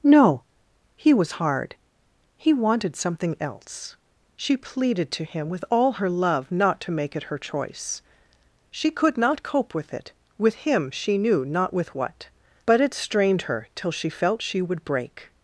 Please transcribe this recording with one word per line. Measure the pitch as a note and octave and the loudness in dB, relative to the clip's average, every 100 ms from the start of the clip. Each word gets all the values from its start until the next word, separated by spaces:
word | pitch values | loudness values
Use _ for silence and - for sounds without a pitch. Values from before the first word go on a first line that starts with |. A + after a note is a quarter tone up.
No, | C#4+ D4 A3+ C3+ _ _ _ _ _ | 10 8 8 4 _ _ _ _ _
he | _ D#4 | _ 4
was | B3+ E3 | 4 2
hard. | - D#3 C3+ B2 - _ _ _ _ _ _ | -2 -2 -2 -4 -12 _ _ _ _ _ _
He | D#4+ | 0
wanted | C#4 G#3+ A#3 F#3 | 2 2 0 -2
something | - F3+ E3+ E3+ D#3 | -4 -6 -2 -4 -2
else. | D3+ G#2 - - - - _ _ _ | -6 -8 -16 -16 -16 -20 _ _ _
She | - - C4 | -12 -2 -2
pleaded | - C4 B3+ F#3 D#3 | -2 -4 -2 0 -4
to | - | -6
him | D#3+ D#3+ D3+ | -8 -6 -6
with | F3 - | -8 -2
all | A#3+ C4 | 2 2
her | G#3 F#3+ | 0 -2
love | F3 F3+ D3 C3 | 0 0 0 -2
not | F3+ G3 - | 0 0 0
to | - | -4
make | D#3+ D3 D#3 | -4 -4 -6
it | |
her | - C#3+ | -8 -10
choice. | - D3 - - - - _ _ _ _ _ _ _ | -6 -6 -6 -10 -12 -12 _ _ _ _ _ _ _
She | - D#4 | -4 -4
could | D4+ D#4 B3 | 0 0 2
not | A#3+ D4+ | 0 -2
cope | - C#4+ A3 | -2 -2 0
with | D#3+ - | -6 -6
it, | B2 - _ _ - | -12 -12 _ _ 0
with | A3 - | 0 0
him, | D#4 A#3+ C#3 | -2 0 -2
she | - - G3+ | -6 -2 0
knew | A3 F3 | 2 0
not | C3+ E3+ F#3 | 0 -2 -2
with | F3+ E3+ | -2 -4
what. | C#3 B2 _ - _ _ _ - | -6 -8 _ -20 _ _ _ 2
But | A#3 | 4
it | C#4 | 4
strained | - - G#3 G3 F#3+ | -2 -4 2 2 2
her | - A#2 - - | -2 -6 -8 -8
till | F3 | -6
she | D#3+ E3 | -4 -8
felt | - F3+ A3+ | -2 -2 -2
she | - G3 | -4 -4
would | F3+ F3 | -4 -6
break. | - C3+ A#2+ - - _ | -4 -4 -4 -16 -20 _